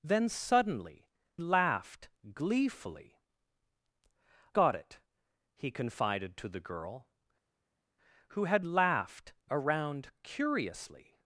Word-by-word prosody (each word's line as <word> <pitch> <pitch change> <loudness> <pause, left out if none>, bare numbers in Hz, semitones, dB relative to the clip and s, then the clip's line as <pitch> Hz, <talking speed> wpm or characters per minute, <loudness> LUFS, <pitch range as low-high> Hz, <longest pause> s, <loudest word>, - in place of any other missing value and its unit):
Then 215 +8 +3
suddenly 200 - +1 0.3
laughed 180 +1 +2 0.2
gleefully. 230 - -2 1.3
"Got - - +6
it!" - - -15 0.5
he 140 -3 -6
confided 100 -6 -2
to 110 - -8
the 95 0 -8
girl, 90 +10 -10 1.2
who 205 0 -1
had 200 -1 +3
laughed 180 +1 +2 0.2
around 145 0 -1
curiously. 290 +1 -4
155 Hz, 85 wpm, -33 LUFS, -, 1.3 s, Got